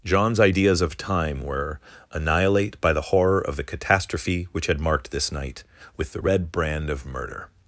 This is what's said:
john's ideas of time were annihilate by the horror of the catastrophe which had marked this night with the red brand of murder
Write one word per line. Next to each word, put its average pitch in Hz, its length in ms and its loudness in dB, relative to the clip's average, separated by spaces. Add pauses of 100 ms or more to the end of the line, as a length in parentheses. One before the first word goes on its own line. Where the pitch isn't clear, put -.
john's 104 360 2
ideas 95 420 6
of 85 160 -2
time 78 460 -2
were 71 360 -6 (320)
annihilate 95 720 0
by 85 100 2
the 73 100 0
horror 92 420 4
of 71 160 -6
the 71 60 -6
catastrophe 90 880 -2
which 82 140 -4
had 78 120 0
marked 78 320 0
this 69 220 -4
night 69 320 -8 (320)
with - 160 -6
the - 80 -8
red 92 340 0
brand 78 400 -2
of 67 160 -6
murder 64 420 -10 (200)